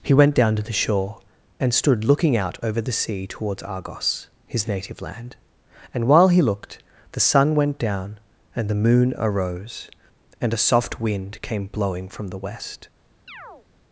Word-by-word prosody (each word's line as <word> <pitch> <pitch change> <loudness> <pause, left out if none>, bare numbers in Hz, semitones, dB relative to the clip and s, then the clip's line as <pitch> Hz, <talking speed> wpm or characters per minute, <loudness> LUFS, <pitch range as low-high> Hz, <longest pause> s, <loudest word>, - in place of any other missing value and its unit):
He 140 - +3
went 145 +1 +7
down 110 -3 +4
to 105 - -2
the 115 +1 -8
shore 100 +1 -1 0.4
and 125 -2 0
stood 120 -4 +3
looking 145 +1 +4
out 95 -5 -2
over 115 0 -1
the 125 - -5
sea 100 -4 -2
towards 100 0 -6
Argos, 95 -2 -4 0.2
his 115 -1 -3
native 95 -3 -6
land; 120 +2 -11 0.6
and 120 -1 -2
while 165 +7 +8
he 180 0 +6
looked, 100 -8 -3 0.3
the - - -7
sun 140 +3 +5
went 145 -1 +1
down, 100 -3 -4 0.4
and 115 -3 -2
the 105 - -1
moon 120 +4 +4
arose, 100 0 -4 0.5
and 115 -2 -1
a 110 - +3
soft 120 -1 +2
wind 105 -2 -4
came 100 -3 -5
blowing 95 -3 -4
from 100 0 -9
the 95 - -9
west. 100 +4 -10
110 Hz, 170 wpm, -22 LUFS, 100-125 Hz, 0.6 s, while